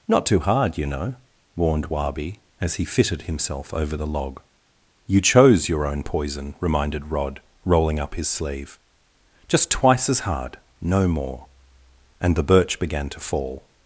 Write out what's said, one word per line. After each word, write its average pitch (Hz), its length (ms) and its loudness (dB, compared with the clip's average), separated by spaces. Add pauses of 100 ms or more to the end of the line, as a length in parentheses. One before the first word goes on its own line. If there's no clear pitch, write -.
"Not 214 180 2
too 101 140 4
hard, 107 380 0
you 76 80 -2
know," 71 300 -6 (400)
warned 80 340 0
Wabi, 73 500 -6 (200)
as 87 140 -2
he 85 100 -4
fitted - 380 0
himself 73 520 -6
over 76 220 -4
the 76 120 -6
log. 69 340 -6 (680)
"You 95 140 4
chose 123 480 6
your 76 180 0
own 71 160 -4
poison," 73 580 -6
reminded 73 460 -2
Rod, 71 340 -6 (240)
rolling 80 340 2
up 71 160 -6
his 73 140 -4
sleeve. 71 500 -8 (680)
"Just - 240 2
twice 127 380 2
as 131 120 0
hard, 65 380 -6 (220)
no 92 260 2
more!" 67 400 -4 (760)
And 85 140 2
the 82 80 0
birch 92 360 4
began 76 320 -4
to - 100 -14
fall. 67 460 -6 (180)